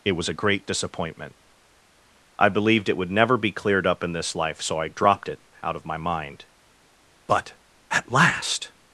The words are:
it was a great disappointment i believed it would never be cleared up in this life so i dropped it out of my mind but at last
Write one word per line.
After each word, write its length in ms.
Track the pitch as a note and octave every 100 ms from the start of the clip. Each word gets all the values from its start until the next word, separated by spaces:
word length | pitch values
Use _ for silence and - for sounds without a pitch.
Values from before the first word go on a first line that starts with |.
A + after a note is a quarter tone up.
it 100 | G#2
was 160 | E2+ E2+
a 40 |
great 320 | D#2 G#2 G2+
disappointment 680 | - F#2+ - - E2 D#2 D2 _ _ _ _ _ _ _ _ _ _ -
i 100 | G2+
believed 400 | F#2+ G#2+ A2+ G2+
it 80 | D#2
would 140 | F2+
never 260 | G2+ A2+ B2
be 140 | G#2+
cleared 340 | - G#2 G2
up 180 | F2+ F2
in 100 | F2
this 220 | E2+ -
life 260 | F2 D#2+ D2+
so 180 | - D#2+
i 80 | D#2+
dropped 420 | D#2+ G#2 G2 -
it 100 | D2 _ -
out 120 | E2
of 100 | D#2+
my 120 | D2+ D#2
mind 480 | E2 E2 D2 C#2 - _ _ _ _ _ _ _ -
but 260 | G#2+ - - _ _ _
at 200 | - -
last 580 | B2 D#3+ - - - - _ _